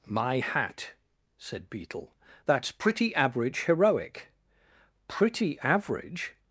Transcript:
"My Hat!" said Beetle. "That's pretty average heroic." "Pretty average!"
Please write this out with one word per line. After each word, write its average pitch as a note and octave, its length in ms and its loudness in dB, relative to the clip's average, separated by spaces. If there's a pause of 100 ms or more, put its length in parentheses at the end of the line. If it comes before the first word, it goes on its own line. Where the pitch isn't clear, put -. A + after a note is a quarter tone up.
"My A#2+ 340 0
Hat!" - 560 -4 (440)
said - 320 -12
Beetle. - 480 -12 (280)
"That's C#3 260 2
pretty A3 440 0
average B2+ 500 0
heroic." E3+ 680 2 (720)
"Pretty G#3 540 0
average!" D#3 760 -2 (140)